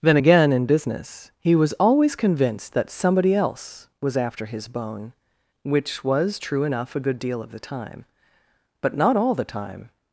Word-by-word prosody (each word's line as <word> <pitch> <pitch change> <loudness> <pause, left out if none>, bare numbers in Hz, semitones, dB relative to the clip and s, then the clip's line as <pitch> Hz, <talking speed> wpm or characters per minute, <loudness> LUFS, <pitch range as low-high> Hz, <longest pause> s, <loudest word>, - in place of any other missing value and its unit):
Then 160 -1 +6
again 155 0 +7
in 125 -1 +1
business 150 +3 -3
he 170 -1 +4
was 155 -1 +2
always 280 +9 +4
convinced 140 - -1
that - - -2
somebody 185 +1 +2
else 200 -2 -4
was 140 -1 -3
after 120 -3 -3
his 110 0 -10
bone 110 -1 -9 0.5
which 145 -1 -2
was 155 +10 0
true 140 -1 -3
enough 130 -3 -4
a 145 - -3
good 130 -2 -3
deal 125 -2 -5
of - - -18
the - - -13
time; - - -12 0.8
but - - -2
not - - +3
all 240 +4 +1
the - - -3
time. 100 -3 -11
140 Hz, 180 wpm, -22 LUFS, 120-175 Hz, 0.8 s, again